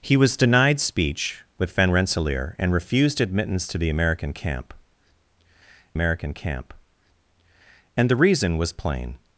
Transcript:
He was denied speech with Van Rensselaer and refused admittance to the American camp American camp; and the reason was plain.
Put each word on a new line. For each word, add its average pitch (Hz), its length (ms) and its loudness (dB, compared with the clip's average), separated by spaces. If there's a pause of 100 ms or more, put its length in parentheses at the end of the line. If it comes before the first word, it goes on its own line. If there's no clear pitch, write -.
He 135 140 2
was 131 180 4
denied 131 440 4
speech - 640 -4 (160)
with 92 120 -2
Van 92 200 2
Rensselaer 78 640 0
and 90 160 0
refused 131 480 0
admittance 95 460 -2
to - 100 -8
the 82 140 0
American 80 420 0
camp 65 400 -8 (1200)
American 82 420 -4
camp; 67 400 -8 (1200)
and 120 120 2
the 127 60 4
reason 120 420 2
was 80 140 -2
plain. 62 460 -6 (200)